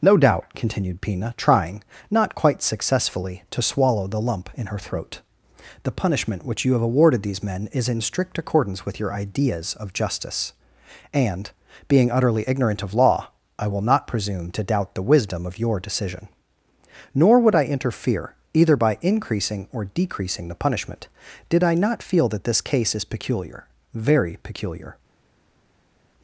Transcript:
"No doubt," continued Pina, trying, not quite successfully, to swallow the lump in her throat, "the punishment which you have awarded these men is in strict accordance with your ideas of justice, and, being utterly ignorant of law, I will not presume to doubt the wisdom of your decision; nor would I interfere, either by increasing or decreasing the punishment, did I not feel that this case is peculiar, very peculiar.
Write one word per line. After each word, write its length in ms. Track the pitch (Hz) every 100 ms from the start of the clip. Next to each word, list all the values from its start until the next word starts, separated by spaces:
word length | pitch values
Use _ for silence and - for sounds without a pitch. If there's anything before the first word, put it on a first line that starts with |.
"No 160 | 175 202
doubt," 360 | 131 87 -
continued 460 | - 113 - 95 90
Pina, 320 | - 92 - -
trying, 460 | - 123 82 104 _ - -
not 240 | 220 214
quite 280 | - 151 139
successfully, 840 | - 110 - 127 - 104 92 92 _
to 120 | -
swallow 460 | - - 131 110 98
the 140 | 107
lump 280 | 117 98 -
in 140 | - 104
her 100 | 101
throat, 420 | - 87 - - _ _ _ _ - -
"the 80 | -
punishment 540 | - 180 143 - 95 -
which 180 | 110
you 80 | 131
have 100 | 123
awarded 400 | 117 127 160 120
these 220 | 101 95
men 240 | 104 92 104
is 160 | 131 117
in 100 | 117
strict 380 | - - 185 -
accordance 480 | - 160 107 92 -
with 120 | -
your 140 | 104
ideas 640 | 104 101 117 139 85 85
of 180 | - 104
justice, 640 | - 107 - - - - _ _ _ _ - -
and, 380 | 143 120 90 104 _ _ - _
being 240 | 139 120
utterly 320 | 127 123 110 104
ignorant 380 | 131 120 101
of 100 | 95
law, 380 | 107 127 82 - _ _ -
I 80 | 107
will 160 | 101
not 240 | 107 139 -
presume 460 | 113 98 95 87
to 120 | -
doubt 300 | 95 104 98
the 80 | -
wisdom 460 | 98 147 104 87 90
of 100 | 87
your 220 | 117 101
decision; 480 | - - 95 - - _ _ _ _ _ _ - - 131
nor 240 | 180 247
would 160 | 233 175
I 80 |
interfere, 720 | 135 139 127 - - 95 76 _ _
either 220 | 160 160
by 240 | 135 113 104
increasing 680 | 170 214 - 104 - 104 92
or 140 | 120 98
decreasing 600 | - 180 - 92 - 85
the 140 | 85
punishment, 460 | 143 113 - - - _ - - _
did 160 | 170
I 100 | 175
not 280 | 170 208 226
feel 260 | - 180 123
that 160 | 101
this 160 | - 110
case 340 | - 135 110
is 120 | 107 -
peculiar, 600 | 110 - 113 90 - _ _ _
very 420 | 113 110 147 87 85
peculiar. 560 | - - 98 82 71 - _ _ _ _ _ _ _ _ _ _ _ _